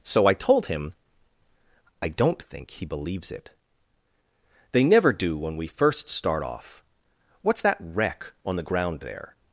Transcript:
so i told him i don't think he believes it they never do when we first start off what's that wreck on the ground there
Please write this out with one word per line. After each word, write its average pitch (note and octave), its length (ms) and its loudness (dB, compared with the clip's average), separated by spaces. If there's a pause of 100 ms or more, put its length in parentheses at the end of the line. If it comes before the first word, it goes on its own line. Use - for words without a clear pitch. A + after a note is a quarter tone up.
so G#3 220 4
i G3 80 8
told B3 340 2
him D2+ 260 -4 (1080)
i E2+ 80 -4
don't B2+ 320 0
think - 300 -16
he - 140 -10
believes D#2+ 460 -6
it - 200 -14 (1200)
they B2+ 120 4
never F3+ 300 6
do E2+ 240 -2
when D#2 200 -6
we E2 100 -6
first - 420 -2
start D#2+ 340 -2
off - 400 -12 (580)
what's A3 220 0
that - 200 2
wreck F2+ 520 -4 (120)
on F#2 120 -2
the E2+ 60 -2
ground F2 380 -2
there - 340 -12 (180)